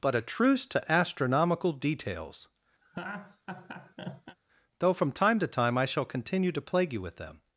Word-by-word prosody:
But 135 -2 +1
a 120 - +2
truce 260 - +2
to 265 - -3
astronomical 170 +1 +2
details! 130 - -6 2.3
though 180 +2 +3
from 180 -5 -1
time 210 - +3
to 165 - 0
time 120 -2 0
I 130 +1 +2
shall 135 +1 -1
continue 180 +11 -2
to 145 - -5
plague 180 -4 -1
you 110 - -5
with 90 -2 -11
them... 80 -2 -15
150 Hz, 150 wpm, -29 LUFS, 120-180 Hz, 2.3 s, though